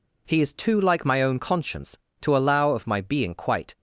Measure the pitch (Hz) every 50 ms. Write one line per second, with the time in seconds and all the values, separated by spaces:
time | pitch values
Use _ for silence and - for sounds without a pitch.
0 | _ _ _ _ _ - 160 160 147 139 - - - 226 220 208 190 185 175 165
1 | - 139 131 135 131 135 131 127 - - 180 175 - - - 73 69 - - _
2 | _ _ _ _ - 151 143 135 135 143 143 147 147 147 139 110 - 117 107 101
3 | 98 - 147 147 113 87 85 - - - 113 90 76 - - _